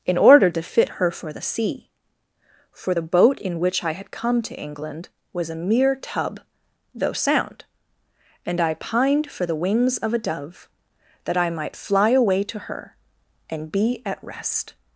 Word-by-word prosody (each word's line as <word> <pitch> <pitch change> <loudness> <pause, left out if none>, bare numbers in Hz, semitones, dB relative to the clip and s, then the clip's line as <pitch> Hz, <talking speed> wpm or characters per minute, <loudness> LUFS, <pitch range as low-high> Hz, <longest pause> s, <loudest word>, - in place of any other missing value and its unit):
in 180 - +1
order 270 -3 +10
to 165 -1 -4
fit 230 - +2
her 180 -3 0
for 160 -2 -9
the - - -11
sea: 225 -2 -3 0.8
for 185 - -3
the 170 - 0
boat 180 +11 +4
in 180 -4 -4
which 180 +2 0
I 165 -2 -1
had 195 +4 -12
come 240 0 0
to - - -9
England 150 +2 -9 0.2
was 170 -2 -4
a 160 - -6
mere 245 +10 +2
tub, - - -5 0.5
though - - -2
sound, - - 0 0.8
and 175 0 -2
I 160 -1 +1
pined 275 - +1
for 185 - -4
the 165 -2 -2
wings 230 +9 +1
of 220 +1 -2
a 235 - +2
dove, 165 -6 -7 0.6
that 180 - -2
I 175 -1 +2
might 160 -2 -6
fly 200 +3 +2
away 205 -7 +4
to 210 +1 -8
her, - - -10 0.5
and 155 -1 -7
be 225 +6 0
at - - -5
rest. - - -4
180 Hz, 175 wpm, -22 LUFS, 165-230 Hz, 0.8 s, order